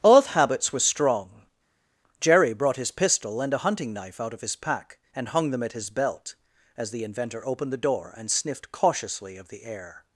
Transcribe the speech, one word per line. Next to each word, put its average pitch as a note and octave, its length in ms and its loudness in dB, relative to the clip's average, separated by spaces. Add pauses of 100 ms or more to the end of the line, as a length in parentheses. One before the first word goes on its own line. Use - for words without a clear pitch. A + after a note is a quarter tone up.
Earth B3+ 300 10
habits C3+ 400 2
were C3 60 -4
strong: G#2+ 640 0 (760)
Jerry E3 320 6
brought B2+ 220 0
his B2 160 -6
pistol A2+ 500 -2
and C3+ 140 -2
a B2+ 80 -4
hunting F3+ 300 -2
knife F#2+ 280 -12
out A#2 140 -6
of A2+ 60 -16
his - 160 -6
pack - 420 -6 (160)
and B2 140 -6
hung D#3 240 0
them B2 100 -4
at A2+ 80 -4
his A2 180 -10
belt, B2+ 460 -4 (420)
as A2+ 140 -8
the A2+ 140 -6
inventor A2+ 420 -8
opened C3 260 -4
the C3 140 -4
door F#2 300 -2
and A2 120 -10
sniffed - 440 -6
cautiously G2+ 640 -2
of F#2 140 -18
the G#2 120 -16
air. G2+ 420 -14 (120)